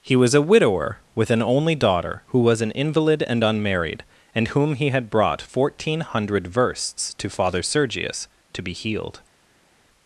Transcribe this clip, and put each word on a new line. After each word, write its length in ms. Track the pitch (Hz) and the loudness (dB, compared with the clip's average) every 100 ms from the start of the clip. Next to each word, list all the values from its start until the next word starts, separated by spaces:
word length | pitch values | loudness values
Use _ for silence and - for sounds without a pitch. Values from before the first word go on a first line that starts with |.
He 120 | - | 2
was 180 | 131 123 | 4 6
a 80 | 143 | 4
widower 560 | 151 226 143 90 76 - _ | 6 4 6 2 -4 -6 _
with 160 | - 110 | -2 2
an 140 | 117 | 2
only 320 | 113 131 160 | 2 2 2
daughter 480 | 151 117 90 85 87 _ | 2 2 2 -2 -10 _
who 120 | 127 | 2
was 220 | 117 113 | 4 2
an 100 | 113 | 0
invalid 500 | - 151 156 156 151 | -2 -2 0 0 0
and 200 | - 117 | 0 2
unmarried, 600 | 110 107 104 92 82 - - _ _ | 2 2 0 -2 -2 -6 -14 _ _
and 140 | 113 113 | -2 0
whom 260 | 143 147 | 0 0
he 160 | 131 147 | 0 -2
had 220 | 131 110 | -2 0
brought 320 | 110 95 71 | 0 2 0
fourteen 580 | - 127 139 - - 156 | -6 -2 -2 -2 -6 -6
hundred 480 | 160 113 104 101 87 | -4 -4 -2 -2 -2
versts 680 | 107 117 - - - - - | 0 0 -2 -10 -8 -12 -8
to 140 | 101 | -10
Father 320 | - 92 90 | -2 -2 -2
Sergius 680 | - 151 135 90 - - - _ _ | -2 -2 -2 -4 -8 -10 -14 _ _
to 80 | - | -12
be 100 | 90 | -10
healed. 480 | 85 110 101 80 - _ _ _ _ _ _ _ _ | -8 -6 -6 -8 -14 _ _ _ _ _ _ _ _